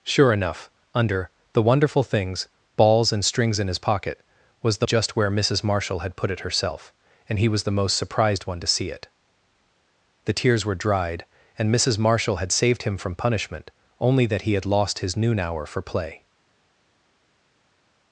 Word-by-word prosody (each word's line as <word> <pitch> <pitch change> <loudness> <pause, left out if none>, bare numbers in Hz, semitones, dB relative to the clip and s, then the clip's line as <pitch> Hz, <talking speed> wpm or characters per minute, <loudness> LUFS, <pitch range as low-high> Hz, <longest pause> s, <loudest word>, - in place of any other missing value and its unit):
Sure 135 -6 +5
enough, 90 -6 -4 0.2
under 95 -7 0 0.2
the 120 - +4
wonderful 135 +4 +4
things, 95 -6 -3 0.3
balls 110 +1 +6
and 105 -3 -2
strings 115 +2 +2
in 105 - -1
his 90 -2 -2
pocket, - - -2 0.4
was 110 -3 +1
the 120 - +1
just 115 -2 +1
where 105 -3 +2
Missus 100 -1 +1
Marshall 100 -3 -1
had 95 +1 -7
put - - -3
it - - -5
herself - - -3 0.4
and 105 - -2
he 115 - +4
was 105 -2 0
the 105 - -2
most 100 -1 +2
surprised 105 -5 0
one 90 -2 -7
to - - -11
see - - +2
it. - - -12 1.2
The - - 0
tears 120 -4 +2
were 105 -2 -2
dried 85 -3 -2 0.3
and 110 -1 0
Missus 120 -1 +3
Marshall 110 -1 +2
had 95 0 -4
saved 120 +3 +3
him 105 -2 -2
from 95 -1 -7
punishment 115 -3 -3 0.3
only 125 +1 +4
that 105 -3 -2
he 110 -1 -1
had 95 - 0
lost 100 0 0
his 95 -2 -3
noon 110 -1 +1
hour 85 -4 -4
for - - -7
play. - - -7
105 Hz, 180 wpm, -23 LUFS, 95-115 Hz, 1.2 s, balls